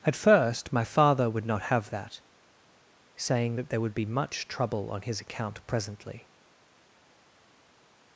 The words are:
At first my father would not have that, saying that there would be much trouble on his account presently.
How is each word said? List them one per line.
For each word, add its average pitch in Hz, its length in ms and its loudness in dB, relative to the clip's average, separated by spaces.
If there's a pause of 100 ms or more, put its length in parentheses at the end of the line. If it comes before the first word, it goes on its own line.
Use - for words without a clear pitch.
At 151 120 2
first 139 580 4
my 120 100 2
father 135 460 4
would 110 160 -2
not 110 180 0
have 117 280 0
that, 98 300 -10 (920)
saying 120 420 0
that 123 140 -6
there 113 120 0
would 110 120 -2
be 110 120 -2
much 127 420 -4
trouble 110 420 -2
on 104 120 -6
his 113 180 -6
account - 480 -8
presently. 104 640 -6 (1900)